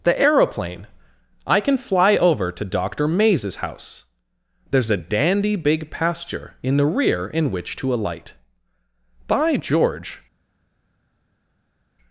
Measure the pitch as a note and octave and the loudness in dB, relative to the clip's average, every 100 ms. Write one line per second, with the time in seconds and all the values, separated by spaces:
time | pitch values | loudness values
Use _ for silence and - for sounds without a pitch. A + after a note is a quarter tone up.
0 | F3 - D4 D4+ F3 - F2 F2 G2 - | 0 2 2 4 2 0 -6 -8 -16 -20
1 | - _ _ _ - F3+ A#3+ C4+ - F#3 | -20 _ _ _ -2 0 2 0 0 2
2 | F#3+ G#3 F3+ D3+ F2+ - F#2+ F#2 F#2+ - | 4 4 4 2 -2 -2 -4 -2 -4 -2
3 | D3 F3 A3 D#3 G2+ - D#2+ - - - | 0 2 2 2 -2 -6 -8 -6 -8 -8
4 | _ _ _ _ _ _ _ C3+ A2+ G2 | _ _ _ _ _ _ _ 0 2 0
5 | D#2+ G#2+ D#3 G3+ G#3 G#3 D3 D#3 D#3 - | 0 0 2 2 0 0 0 0 -4 -2
6 | E3 E3+ - D2+ C2+ - B2+ C#3 C#3+ A3 | -2 -2 -8 -10 -10 -6 0 2 2 2
7 | B3 F2+ F#2 D#3 D3+ F#2 - - C3 A#2+ | 0 0 -2 -2 -2 -2 -6 -6 -2 -2
8 | F#2+ E2 - - _ _ _ _ _ _ | -2 -6 -14 -20 _ _ _ _ _ _
9 | _ _ - F3 D#4+ B3+ - D#3+ A#2+ D#2 | _ _ -2 0 2 0 0 2 2 0
10 | - - _ _ _ _ _ _ _ _ | -10 -14 _ _ _ _ _ _ _ _
11 | _ _ _ _ _ _ _ _ _ _ | _ _ _ _ _ _ _ _ _ _
12 | _ | _